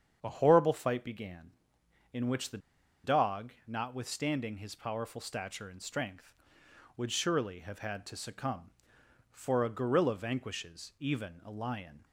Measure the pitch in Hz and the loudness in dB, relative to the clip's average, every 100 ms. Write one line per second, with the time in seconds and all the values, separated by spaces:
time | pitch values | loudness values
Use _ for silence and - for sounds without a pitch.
0 | _ _ 113 - 139 165 156 147 123 123 | _ _ -10 4 10 10 8 0 -2 -2
1 | 123 110 101 87 82 _ _ _ _ _ | -4 -10 -10 -12 -18 _ _ _ _ _
2 | _ 123 123 131 - 107 _ _ _ _ | _ -2 0 0 -2 -10 _ _ _ _
3 | - 147 110 98 120 - - 113 123 127 | 2 4 4 0 -8 -16 -6 -4 -2 -4
4 | 117 - 147 147 113 101 104 - 117 110 | -6 -2 0 0 -2 -6 -10 -8 -4 -4
5 | 117 120 - 110 95 - 98 92 - 147 | -4 -8 -6 -6 -6 -10 -12 -12 -6 -4
6 | 117 90 - _ _ - - - - - | -4 -8 -20 _ _ -20 -20 -20 -18 -6
7 | 120 - 175 165 107 90 87 101 110 101 | -2 0 2 2 0 -6 -12 -8 -6 -6
8 | - 107 - - 131 95 87 _ _ _ | -10 -12 -12 -4 -4 -4 -10 _ _ _
9 | _ _ _ - - 123 117 107 123 151 | _ _ _ -10 2 4 4 0 4 6
10 | 151 101 113 131 113 - 87 82 - _ | 4 2 -2 -4 -4 -8 -10 -14 -16 _
11 | 143 135 98 85 95 107 120 113 85 73 | -2 -2 -4 -10 -12 -6 -4 -4 -8 -18
12 | 82 | -20